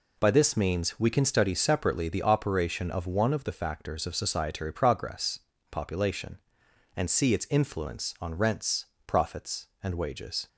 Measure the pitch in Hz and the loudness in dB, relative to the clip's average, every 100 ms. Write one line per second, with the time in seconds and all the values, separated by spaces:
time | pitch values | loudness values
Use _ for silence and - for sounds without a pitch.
0 | _ _ 104 123 147 - 95 90 85 - | _ _ 4 6 4 2 2 2 -2 0
1 | 113 139 139 - 95 90 - 151 - 78 | 2 2 2 4 2 2 2 2 2 0
2 | 82 90 95 110 104 95 87 - 90 95 | -2 0 2 2 2 0 0 -2 -2 -2
3 | 90 95 117 147 - - 82 78 - 78 | -2 2 2 0 -4 -6 -6 -6 -8 -6
4 | 87 - 98 87 78 - 78 - 127 110 | -6 -4 -2 -2 -2 -4 -6 2 2 2
5 | - - - - _ _ _ 78 73 85 | -2 -6 -6 -8 _ _ _ -8 -6 0
6 | 101 - - - _ _ _ _ _ - | 0 0 -10 -14 _ _ _ _ _ -4
7 | 90 - 135 98 - 143 139 - 73 58 | 0 2 4 2 2 0 0 -2 -6 -6
8 | - - 85 82 110 101 - - - _ | -10 -6 -6 0 0 0 -4 -6 -8 _
9 | - 92 76 87 - - - _ 95 87 | 0 2 2 -4 -8 -10 -12 _ -6 -2
10 | 78 64 55 - - | -4 -6 -8 -8 -8